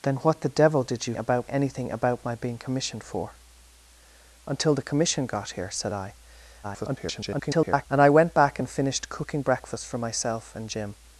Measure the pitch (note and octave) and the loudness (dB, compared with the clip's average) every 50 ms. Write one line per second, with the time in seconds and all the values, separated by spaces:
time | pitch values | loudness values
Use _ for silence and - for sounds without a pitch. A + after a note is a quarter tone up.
0 | - C#3 C#3 C3 - D#3+ D#3 - - C#3+ - - D3+ D#3 D#3 C#3+ B2 - B2+ A2+ | 0 0 -2 4 4 2 2 4 -2 0 4 6 6 6 6 4 0 0 -4 -4
1 | - B2 A#2 - A2+ - B2 B2 A#2+ - B2+ C#3 C#3+ C3 - - B2 - - A2+ | -4 -4 -4 -4 0 0 0 0 0 0 0 0 0 0 -2 -6 -6 -6 -4 0
2 | - B2 B2 - - A#2+ A#2 A2+ - B2 A#2+ A2+ - - B2+ C3 - - - A2 | 2 0 0 0 -2 -6 -6 -4 -6 -6 -6 -6 -6 -4 -4 -2 -4 -4 -8 -10
3 | - - - F#2+ F2 - - - - - - - - - - - - - - - | -10 -6 -6 -6 -6 -6 -10 -20 -20 -20 -20 -20 -20 -20 -20 -20 -20 -20 -20 -20
4 | - - - - - - - - - - C#3+ - - D#3 D3 C#3 - - D3 C#3+ | -20 -20 -20 -20 -20 -20 -20 -18 -8 -8 -6 0 0 0 0 0 -2 -2 0 0
5 | E3 - - D3+ C3+ A#2 - G#2 G2+ - - - F2+ F#2+ - - - G#2 F#2+ G2+ | 2 2 0 -2 -4 -2 -4 -6 -6 -6 -8 -8 -8 -6 -6 -6 -6 -4 -4 -6
6 | F#2+ G2+ - - - - - - - - - - - G#2 G2 - G#2 - C3+ - | -8 -10 -14 -18 -20 -20 -20 -20 -20 -20 -20 -14 -12 -12 -8 -8 -6 -6 -6 -6
7 | - - - - G#2 - - C#3+ - - - E3 D#3+ - C#3+ C#3 - - C3+ C#3 | -6 -8 -8 -8 -8 -6 -6 -4 -4 0 0 0 2 2 0 -2 0 0 4 6
8 | C#3+ C#3+ C#3+ D#3 E3 E3+ - D#3+ D3 C#3 - - C3 B2 - - C3+ C3+ C3 - | 8 8 8 8 6 6 6 4 4 4 4 -4 -6 -4 -2 -2 -2 0 -2 -4
9 | - - - - D3+ - - D3 C3 - B2+ A#2+ - - - A2+ - - - A#2+ | -8 -8 -8 -8 -6 -4 -4 -2 2 2 0 0 0 -10 -10 -10 -8 -8 -6 -6
10 | A#2 A#2 A2 - - A#2+ A2+ A2+ - - - G#2+ A2 G#2+ - A2 G#2+ G2+ G2+ - | -6 -4 -4 -4 -2 -2 -4 -4 -8 -10 -12 -12 -10 -6 -6 -6 -6 -6 -10 -14
11 | - - - | -20 -20 -20